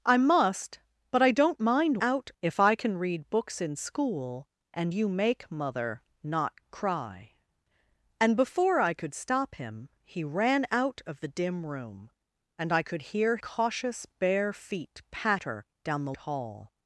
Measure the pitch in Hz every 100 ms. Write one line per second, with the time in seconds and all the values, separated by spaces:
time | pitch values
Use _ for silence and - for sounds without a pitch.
0 | - 247 269 339 196 190 - - _ _
1 | _ 254 262 247 311 - 226 254 320 220
2 | 233 269 - _ 170 - 202 220 240 185
3 | 180 170 - 220 - - 170 147 - -
4 | 285 165 127 123 139 _ _ - 170 185
5 | 214 190 220 247 - 156 139 127 117 110
6 | _ _ 151 160 143 - _ - 202 170
7 | 117 90 110 _ _ _ _ _ _ _
8 | _ _ 226 226 262 - 370 339 175 165
9 | 156 - - 262 269 - 120 110 131 _
10 | _ 175 151 160 233 277 254 240 269 -
11 | - 147 151 160 175 180 160 139 117 98
12 | 107 _ _ _ _ - 160 165 160 170
13 | - 214 220 233 - - 233 - 254 233
14 | - _ 185 196 208 - - 190 - -
15 | _ - 220 196 139 107 - _ - 147
16 | 143 135 - 143 117 104 104 _